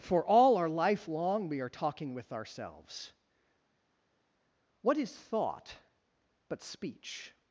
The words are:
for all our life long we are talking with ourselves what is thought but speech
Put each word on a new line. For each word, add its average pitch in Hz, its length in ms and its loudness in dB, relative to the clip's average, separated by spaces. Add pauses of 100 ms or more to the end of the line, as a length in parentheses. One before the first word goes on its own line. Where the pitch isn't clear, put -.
for 175 240 2
all 240 320 8
our 170 100 2
life 165 400 0
long 175 400 -2
we 147 120 -4
are 127 100 -4
talking 147 460 -4
with 123 180 -10
ourselves 101 800 -10 (1700)
what 277 160 4
is 285 220 -4
thought - 600 -4 (720)
but - 120 -8
speech - 720 -12 (180)